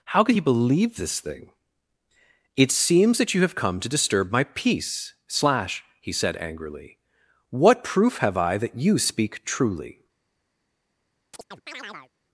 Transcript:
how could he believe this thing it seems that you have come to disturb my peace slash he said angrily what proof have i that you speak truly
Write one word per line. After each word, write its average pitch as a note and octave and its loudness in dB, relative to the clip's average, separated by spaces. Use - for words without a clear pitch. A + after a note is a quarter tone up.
how G3 2
could A3+ 4
he G#3+ 4
believe C#3+ 2
this - -6
thing C#2 -12
it C3 4
seems G#3 4
that A3 -2
you F3+ 4
have F3+ 0
come F#2 -2
to A2 -8
disturb G2 0
my B2 2
peace - -4
slash B2 -2
he F#2 -10
said E2+ -2
angrily D#2+ -12
what E3 4
proof A3 0
have G2 0
i F2+ 0
that G#2+ -4
you D#3+ 2
speak - -4
truly E2+ -4